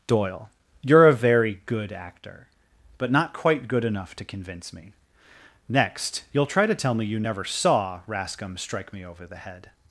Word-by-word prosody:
"Doyle, 105 -2 -2 0.3
you're 160 +4 +9
a 155 - +8
very 115 -5 +2
good 110 -3 -5
actor, 90 -3 -16 0.5
but 125 -1 -4
not 145 +5 +2
quite 155 -7 0
good 120 0 -1
enough 95 -6 -6
to - - -13
convince 95 -3 -13
me. 85 +5 -21 0.7
Next - - -1
you'll 145 0 +1
try 195 +8 +2
to 215 0 0
tell 125 -8 -2
me 110 -1 -3
you 110 +1 -5
never 110 -3 -5
saw 95 -1 0
Rascomb 95 -1 -8
strike - - -8
me 95 -3 -15
over 85 0 -18
the 90 - -17
head." 90 +1 -17
105 Hz, 175 wpm, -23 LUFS, 90-125 Hz, 0.7 s, you're